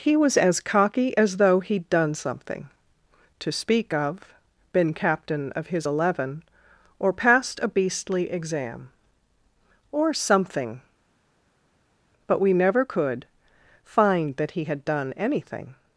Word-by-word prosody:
He 300 0 +3
was 290 -5 +4
as 180 -2 +4
cocky 220 +5 +2
as 215 -3 +3
though 190 -3 +6
he'd 195 -2 -4
done 160 -3 +2
something - - -8 0.7
to - - -5
speak 225 -6 0
of, 150 +4 -4 0.4
been 175 -5 +2
captain 155 -4 -2
of 160 - -6
his 165 -3 -4
eleven, 150 -1 -2 0.6
or 195 - +2
passed 240 +5 +4
a - - +2
beastly 190 -2 -1
exam., 155 -8 -7 1.0
or 310 +2 +1
something, 145 - 0 1.4
but - - +1
we 195 -1 +4
never 190 +8 +4
could 265 - -3 0.6
find 180 - +2
that 150 +3 -4
he 165 - -2
had 150 -3 -6
done 145 -4 -3
anything. 220 - -5
180 Hz, 130 wpm, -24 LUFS, 155-205 Hz, 1.4 s, though